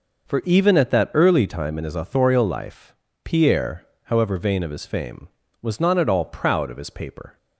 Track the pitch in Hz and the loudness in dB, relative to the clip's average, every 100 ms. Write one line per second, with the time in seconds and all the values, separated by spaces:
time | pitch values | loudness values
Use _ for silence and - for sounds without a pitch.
0 | _ _ _ 139 185 180 196 180 127 117 | _ _ _ -4 2 4 6 4 4 2
1 | 101 147 180 170 95 87 76 78 78 82 | 2 4 4 4 0 -2 -4 -4 -6 -6
2 | 80 135 127 127 104 60 50 - _ _ | -4 0 2 2 0 -4 -8 -16 _ _
3 | _ _ - 165 151 82 60 78 _ _ | _ _ -4 2 4 2 -2 -8 _ _
4 | _ 117 107 95 101 98 82 73 - 95 | _ 0 0 -2 -2 -2 -4 -8 -8 -6
5 | 64 50 - _ _ _ 117 107 170 185 | -6 -12 -20 _ _ _ -8 -2 0 0
6 | 135 92 80 - 160 92 69 60 71 - | 2 0 -2 -4 -2 -2 -4 -8 -12 -10
7 | 71 - - _ _ | -12 -12 -20 _ _